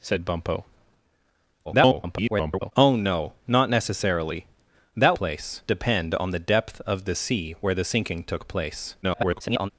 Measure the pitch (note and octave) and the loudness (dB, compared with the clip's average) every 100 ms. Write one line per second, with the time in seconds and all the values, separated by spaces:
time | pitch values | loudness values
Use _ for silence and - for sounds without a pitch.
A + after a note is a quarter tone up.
0 | - G2 F2 E2+ E2+ D#2+ - _ _ _ | -2 -2 -2 -4 -2 -4 -6 _ _ _
1 | _ _ _ _ _ _ D#2 A2 - - | _ _ _ _ _ _ 0 4 6 4
2 | F2 - A2+ G#2 E2+ - - - C#3 A#2+ | -4 -4 0 0 0 -2 0 6 6 6
3 | G2 F2 D2 - - B2 C3 A#2 G2 G2+ | 2 0 -2 -8 2 2 4 2 0 -2
4 | G2+ F2 D#2+ D#2 - _ _ _ _ - | 0 0 -2 -6 -10 _ _ _ _ 2
5 | C#3+ F3+ F2+ D2 - - - G2+ A#2+ G#2 | 2 4 -2 -4 -10 -12 -4 -2 0 0
6 | D#2+ F#2+ F#2 F2 F2 A2 - - - G2 | 0 -2 -2 -4 0 0 0 -12 -4 -4
7 | G2 F2 - B2 C3 - G2+ F#2 F2 A#2 | -2 -6 -2 -4 -4 -4 -2 -2 0 -2
8 | G2+ E2+ - E2 - G2 D2+ - - - | -2 -8 -6 -8 -4 -4 -4 -8 -14 -4
9 | F#2+ F2 F#2 F2 - A#2 G2 | -4 0 0 -2 -2 -2 -2